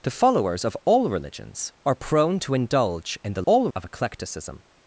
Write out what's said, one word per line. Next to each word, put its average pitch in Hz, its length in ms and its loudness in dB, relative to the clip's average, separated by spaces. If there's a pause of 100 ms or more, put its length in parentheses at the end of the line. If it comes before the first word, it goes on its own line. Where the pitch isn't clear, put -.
The - 140 -4
followers 117 480 2
of 113 180 -2
all 220 280 4
religions 73 600 -8 (120)
are 139 80 2
prone 156 460 2
to 135 160 -2
indulge 117 680 0
in 104 100 -4
the 95 100 -4
all 220 320 4
of 92 100 -6
eclecticism. - 760 -8 (240)